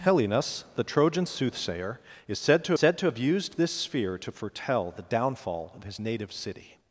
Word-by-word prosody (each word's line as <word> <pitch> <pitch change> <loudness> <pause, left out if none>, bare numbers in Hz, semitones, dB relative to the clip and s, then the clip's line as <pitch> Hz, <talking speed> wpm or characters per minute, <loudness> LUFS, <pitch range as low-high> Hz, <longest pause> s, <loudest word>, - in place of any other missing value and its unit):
Helenus, 105 - +3
the - - +1
Trojan 170 +4 +3
soothsayer, 115 - -3 0.3
is 105 -2 -3
said 155 +3 +6
to 175 - +1
said 160 +2 +6
to 175 - +1
have 160 -9 +1
used 165 +10 +1
this 170 0 +2
sphere 130 - -1
to - - -9
foretell 90 - -3
the - - -14
downfall 115 -9 -2
of 100 - -18
his 100 +1 -11
native 105 -3 -5
city. - - -9
125 Hz, 180 wpm, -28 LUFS, 100-165 Hz, 0.3 s, said